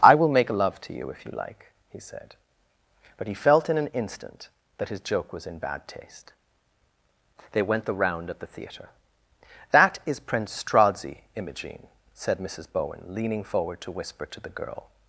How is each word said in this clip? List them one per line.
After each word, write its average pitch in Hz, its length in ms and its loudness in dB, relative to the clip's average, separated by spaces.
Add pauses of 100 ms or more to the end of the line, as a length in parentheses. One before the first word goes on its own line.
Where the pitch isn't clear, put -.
"I 127 120 12
will 160 140 4
make 127 200 4
love 98 320 0
to - 120 -14
you, 65 180 -8
if - 140 -16
you - 60 -12
like," - 400 -12 (160)
he - 120 -16
said, - 360 -16 (800)
but 104 100 -6
he 101 160 -8
felt 156 260 6
in 156 80 2
an 151 120 0
instant - 600 -8 (300)
that 101 100 -4
his 101 100 -6
joke 92 320 -2
was 87 140 -12
in 85 140 -10
bad 71 280 -8
taste. - 460 -18 (1160)
They 107 100 2
went 107 240 0
the 110 80 -2
round 87 380 -2
of - 80 -10
the 104 100 -12
theatre. - 400 -16 (800)
"That 175 380 6
is 143 120 -4
Prince - 440 -6
Strozzi, 101 580 4 (140)
Imogene," 78 500 -10 (300)
said 92 240 -2
Missus 90 260 -8
Bowen, 80 480 -4
leaning 107 300 -2
forward 87 400 -4
to 92 100 -10
whisper 82 360 -8
to - 120 -16
the - 160 -14
girl. - 340 -10 (180)